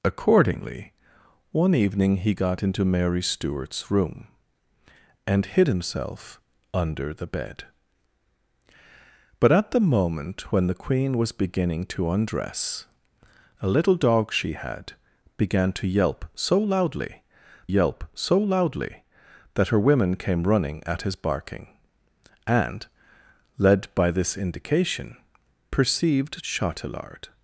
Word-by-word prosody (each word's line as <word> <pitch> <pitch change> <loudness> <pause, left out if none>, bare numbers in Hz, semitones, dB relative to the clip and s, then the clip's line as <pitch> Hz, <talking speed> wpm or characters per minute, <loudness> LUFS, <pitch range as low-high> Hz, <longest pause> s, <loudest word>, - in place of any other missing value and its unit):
Accordingly, - - +2 0.6
one 175 +3 +4
evening 100 -3 +3
he 105 +3 0
got 90 +1 -2
into 100 0 0
Mary 90 -1 +1
Stuart's 70 -5 -4
room, 100 -5 -1 1.0
and 100 0 +2
hid 185 -1 +4
himself 90 -2 -4 0.3
under 75 -5 -3
the - - -9
bed; - - -8 1.7
but - - +7
at 210 +3 +5
the 250 - +2
moment 95 - 0
when 90 -2 +3
the 90 -1 -3
queen 130 -1 0
was 115 0 0
beginning 90 -2 -2
to 85 -3 -3
undress, 105 +4 -2 0.8
a - - -2
little 170 - +4
dog 115 - +3
she - - 0
had - - -10 0.4
began 95 0 +1
to 95 - -4
yelp 95 -2 +1
so 185 - +2
loudly 190 -4 -1 0.4
yelp - - +1
so 180 - +2
loudly 190 -4 -1 0.5
that - - +2
her 110 - +3
women 100 -8 +4
came 90 -2 -2
running 80 -8 +1
at 85 0 -4
his 95 -2 -3
barking, 80 -7 -6 0.7
and, - - 0 0.7
led 100 0 +5
by 90 -2 +3
this 90 +1 -1
indication, 145 - -2 0.5
perceived 135 +2 +1
Chatelard. - - -6
95 Hz, 120 wpm, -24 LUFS, 90-135 Hz, 1.7 s, but